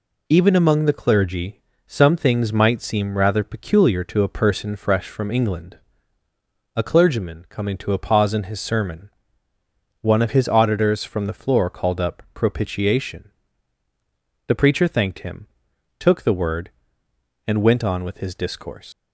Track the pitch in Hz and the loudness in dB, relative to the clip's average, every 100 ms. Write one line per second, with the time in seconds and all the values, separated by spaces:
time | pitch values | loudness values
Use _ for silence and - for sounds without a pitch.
0 | _ _ _ 165 185 185 165 151 151 143 | _ _ _ 2 4 4 4 2 0 0
1 | - 107 92 87 90 - _ _ _ - | 2 2 2 -4 -8 -10 _ _ _ 2
2 | 143 170 135 120 113 107 110 120 - 107 | 4 4 0 0 -2 2 2 2 -4 -4
3 | 101 98 98 101 101 - - 208 160 90 | -4 0 2 0 -4 -12 0 4 4 2
4 | 87 107 101 - 107 98 107 104 - 98 | -2 -2 -2 0 0 0 -6 -6 -2 -2
5 | - - 104 123 113 87 87 - _ _ | -2 -8 -4 -2 -2 -4 -10 -20 _ _
6 | _ _ _ _ _ _ _ - - 165 | _ _ _ _ _ _ _ -6 2 4
7 | 175 120 87 82 - - 101 95 - 98 | 4 0 -6 -12 -14 -8 -6 -6 -4 -4
8 | - 107 104 107 95 107 - 113 95 82 | 2 2 2 0 -4 -10 -4 -4 -4 -8
9 | 98 _ _ _ _ _ _ _ _ _ | -18 _ _ _ _ _ _ _ _ _
10 | 110 110 113 135 123 113 113 104 107 104 | 0 2 2 0 2 2 2 2 0 0
11 | - 107 101 - - 127 90 - 90 90 | -6 -6 -6 -6 0 0 0 -2 -4 -2
12 | 87 - - - 107 - 110 - 101 123 | -4 -6 -20 -4 -2 -2 -6 -2 0 0
13 | - - _ _ _ _ _ _ _ _ | -4 -16 _ _ _ _ _ _ _ _
14 | _ _ _ _ - 117 143 143 175 - | _ _ _ _ -6 2 2 2 -2 0
15 | 98 - - 87 104 _ _ _ _ _ | -4 -6 -14 -14 -18 _ _ _ _ _
16 | 175 180 - 92 82 82 95 _ _ _ | 0 2 0 -2 -2 -4 -10 _ _ _
17 | _ _ _ _ - 104 110 120 107 90 | _ _ _ _ -4 2 2 2 0 -4
18 | 90 - 92 - 90 - - - - - | -6 -8 -10 -6 -8 -8 -14 -16 -20 -20
19 | _ | _